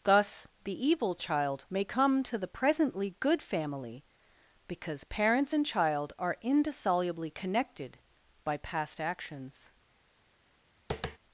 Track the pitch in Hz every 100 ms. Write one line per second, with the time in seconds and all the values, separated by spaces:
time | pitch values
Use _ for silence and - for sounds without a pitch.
0 | - 202 202 - - _ - 190 269 330
1 | 208 175 - 151 143 139 - 190 196 240
2 | 277 269 254 220 185 - 269 311 294 196
3 | 196 - 269 320 - 175 151 139 123 123
4 | _ _ _ _ _ _ - 175 - 147
5 | - - 214 247 285 302 294 202 160 147
6 | 147 - 180 - 226 285 302 269 202 180
7 | 180 165 165 - 190 214 262 - 131 -
8 | _ _ _ _ - 147 - 165 151 -
9 | 160 180 - 143 131 - - _ _ _
10 | _ _ _ _ _ _ _ _ _ -
11 | - - _